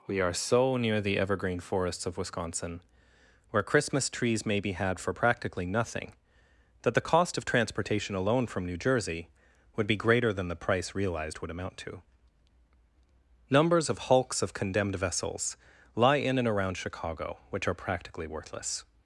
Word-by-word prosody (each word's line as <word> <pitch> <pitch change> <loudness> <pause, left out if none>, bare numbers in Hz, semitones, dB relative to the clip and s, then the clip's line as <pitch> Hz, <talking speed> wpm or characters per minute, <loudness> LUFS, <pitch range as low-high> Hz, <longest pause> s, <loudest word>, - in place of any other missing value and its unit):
We 100 -1 0
are 90 -1 +1
so 125 +8 +3
near 110 -3 +2
the 100 -1 +1
evergreen 95 -2 -1
forests 90 -1 -3
of 95 - -6
Wisconsin, 85 -2 -6 0.7
where - - +3
Christmas 150 -3 +2
trees 115 -3 0
may 105 -2 +1
be 100 0 -3
had 95 -1 -2
for 95 - -3
practically 115 -3 0
nothing, 110 +5 -3 0.7
that - - +1
the - - +2
cost 175 +2 +4
of - - -4
transportation 105 -3 0
alone 110 +6 +1
from 95 -4 -5
New 90 0 -5
Jersey 85 -7 0 0.5
would 110 -2 -1
be 110 - +4
greater 115 +2 +4
than 95 -2 -4
the 85 - -5
price 90 +2 -1
realized 85 -6 -3
would 80 - -8
amount 90 +3 -9
to. - - -11 1.5
Numbers 155 +2 +6
of 120 - -2
hulks 130 -1 +3
of - - -2
condemned 100 0 -1
vessels 95 -3 -2 0.4
lie 125 +6 +7
in 130 -1 +1
and 120 - +2
around 100 -4 0
Chicago 80 -2 -7
which - - -4
are - - +1
practically 80 - -6
worthless. 75 0 -6
100 Hz, 165 wpm, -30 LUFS, 90-120 Hz, 1.5 s, lie